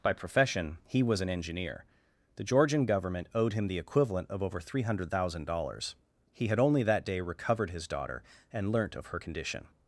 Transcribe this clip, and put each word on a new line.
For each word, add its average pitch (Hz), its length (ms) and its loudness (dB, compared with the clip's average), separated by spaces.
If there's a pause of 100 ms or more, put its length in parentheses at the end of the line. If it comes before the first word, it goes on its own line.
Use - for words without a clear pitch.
By 101 120 4
profession 87 720 0
he 131 160 4
was 110 180 4
an 92 80 0
engineer. 85 560 -4 (520)
The 107 60 -6
Georgian 143 420 4
Government 92 500 0
owed 113 200 2
him 107 140 0
the 92 100 -2
equivalent 98 520 0
of 98 120 -4
over 90 200 -4
three 131 220 -4
hundred 95 280 -2
thousand 87 360 -2
dollars. 76 500 -4 (380)
He 113 160 -2
had 107 100 4
only 139 240 6
that 104 220 2
day 92 160 0
recovered 92 500 0
his 85 160 -8
daughter 65 360 -6 (300)
and 104 180 -2
learnt 110 240 0
of 73 120 -10
her 82 120 -6
condition. - 520 -8 (200)